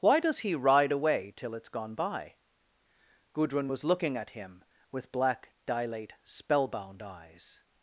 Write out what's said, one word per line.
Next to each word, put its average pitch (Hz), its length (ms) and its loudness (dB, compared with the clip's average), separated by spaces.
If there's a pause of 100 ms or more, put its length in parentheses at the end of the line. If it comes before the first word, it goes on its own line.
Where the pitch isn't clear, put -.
"Why 247 180 6
does 320 200 0
he 190 160 0
ride 139 360 6
away 139 440 0
till 113 200 -8
it's - 140 -12
gone 110 260 -6
by?" 127 400 -6 (960)
Gudrun 139 360 0
was 135 160 -4
looking 160 340 0
at 107 140 -8
him 92 340 -14 (260)
with - 200 -8
black 127 420 0 (120)
dilate, 117 580 -4
spellbound 107 800 -2
eyes. 85 600 -14 (200)